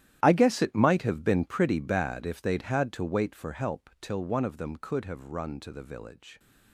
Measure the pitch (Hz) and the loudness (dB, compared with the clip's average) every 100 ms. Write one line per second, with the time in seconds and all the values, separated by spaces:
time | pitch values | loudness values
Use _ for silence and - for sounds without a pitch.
0 | _ _ 143 175 247 - - 107 135 180 | _ _ 4 8 6 4 0 4 4 4
1 | 117 80 82 92 85 - 170 85 69 95 | 0 0 2 2 2 0 2 2 0 -2
2 | 73 62 85 80 98 92 - 131 135 - | -2 -4 -6 -4 -2 -2 -2 -2 -2 -4
3 | 87 98 107 - 80 76 127 78 _ _ | -2 0 -2 -4 -10 -6 -6 -6 _ _
4 | - 101 90 123 120 76 78 80 - 143 | -6 -6 -2 -2 -2 -4 -8 -8 -6 -6
5 | 92 76 67 82 80 73 - 71 67 64 | -4 -10 -8 -6 -6 -8 -12 -14 -12 -14
6 | 55 - - - _ _ _ | -14 -18 -20 -20 _ _ _